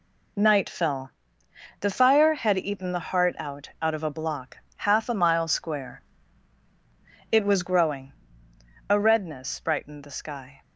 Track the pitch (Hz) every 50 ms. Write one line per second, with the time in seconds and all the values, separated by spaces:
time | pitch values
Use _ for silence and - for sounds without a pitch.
0 | _ _ _ _ _ _ _ 202 208 220 208 202 - - - - 175 151 139 131
1 | 131 - _ _ _ _ _ _ _ _ _ - - - _ _ - 202 196 -
2 | 254 254 277 294 311 311 311 277 - 220 196 185 - 190 202 - 190 180 180 175
3 | 165 - - 180 180 180 - - 156 147 143 143 143 - - _ 160 160 156 151
4 | 160 151 139 165 160 160 151 135 123 _ - - _ _ _ - - 208 208 226
5 | - - 233 196 175 170 165 170 165 160 - - - 165 151 143 131 123 127 -
6 | _ _ _ _ _ _ _ _ _ _ _ _ _ _ _ _ _ _ _ _
7 | _ _ - - - _ - 220 202 202 202 185 175 - 185 180 170 156 143 135
8 | 131 135 - - - _ - - - - - _ - - - - - - 202 208
9 | 202 220 226 220 190 170 143 127 131 - - - _ 165 156 143 - - 151 147
10 | 139 143 - - - 160 147 139 127 135 139 - _ _ _